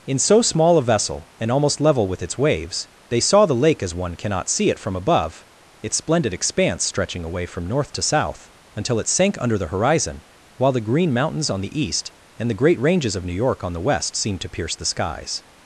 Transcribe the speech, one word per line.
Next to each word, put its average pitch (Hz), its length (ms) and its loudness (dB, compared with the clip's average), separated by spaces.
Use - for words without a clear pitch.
In 135 100 -2
so 208 240 6
small 165 380 4
a 135 40 2
vessel 104 460 0
and 113 120 -2
almost 143 280 2
level 139 280 4
with 92 160 -4
its 87 140 -8
waves, 95 520 -2
they 120 100 0
saw 202 260 6
the 160 80 0
lake 139 300 2
as 87 100 -6
one 87 220 -4
cannot 98 340 -4
see 196 220 2
it - 80 -4
from 95 160 -6
above, 92 500 0
its 107 120 -4
splendid 156 380 0
expanse 110 500 -2
stretching 90 400 -4
away 87 220 -4
from 85 220 -8
north 135 240 -2
to - 100 -6
south, 104 500 -2
until 107 240 -2
it 92 80 -4
sank 196 320 2
under 113 200 0
the 92 80 -2
horizon, 98 560 0
while 131 140 4
the 127 100 0
Green 139 320 0
Mountains 143 380 -2
on 98 100 -2
the 98 180 -6
east - 320 -4
and 120 100 -2
the 104 100 -2
great 139 200 4
ranges 139 360 2
of 90 80 -4
New 87 100 -4
York 107 300 0
on 87 100 -6
the 82 80 -4
west - 340 -2
seemed 98 260 -4
to - 80 -8
pierce - 260 -6
the - 140 -6
skies. - 540 -6